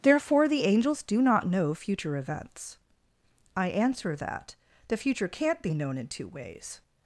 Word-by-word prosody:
Therefore 290 +1 +6
the 300 -4 +1
angels 240 +9 +3
do 215 +4 +1
not 225 -7 +5
know 180 -5 +1
future 175 -4 -4
events. 145 +3 -9 0.8
I 185 -1 0
answer 210 - 0
that, 145 0 -9 0.3
The 225 - -1
future 230 -4 -1
can't 315 - -2
be 185 -6 -3
known 140 -3 -3
in 125 -3 -8
two - - -9
ways. - - -13
205 Hz, 160 wpm, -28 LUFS, 165-270 Hz, 0.8 s, Therefore